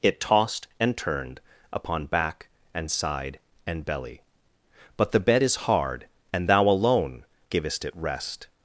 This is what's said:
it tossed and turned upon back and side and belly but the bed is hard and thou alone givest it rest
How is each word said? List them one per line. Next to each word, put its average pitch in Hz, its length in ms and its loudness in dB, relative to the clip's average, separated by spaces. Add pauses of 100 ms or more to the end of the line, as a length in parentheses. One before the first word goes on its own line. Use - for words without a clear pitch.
it 98 180 2
tossed - 480 2 (120)
and 120 180 0
turned 65 440 -6 (300)
upon 80 360 -4
back 80 420 -2 (240)
and 82 160 -6
side 69 500 -6 (280)
and 82 180 -6
belly 65 360 -8 (760)
but - 160 2
the 110 60 4
bed 120 240 4
is - 220 0
hard 69 420 0 (240)
and 90 200 -2
thou 101 160 6
alone 98 600 2 (260)
givest 76 340 -4
it 73 100 -8
rest 78 520 -8 (180)